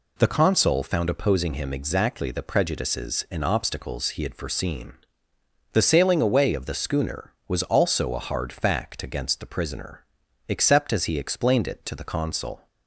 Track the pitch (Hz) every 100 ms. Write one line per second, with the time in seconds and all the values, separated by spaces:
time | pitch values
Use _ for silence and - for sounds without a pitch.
0 | _ _ 113 - 165 190 - 67 69 87
1 | 85 82 107 95 82 69 69 67 71 90
2 | 110 - 65 64 - 104 85 78 - -
3 | 60 - - 80 73 110 - 76 - 62
4 | - - 69 - - - 92 69 58 -
5 | _ _ _ _ _ _ _ 113 - 165
6 | 185 175 110 123 135 71 65 - - 143
7 | 71 - - _ _ 90 90 123 175 -
8 | 64 62 - 64 64 - 104 80 - -
9 | 67 69 65 - - - 80 62 - -
10 | _ _ _ _ - 104 - 147 - 101
11 | - 76 - - 123 127 95 - - 69
12 | - 82 80 - 58 - _ _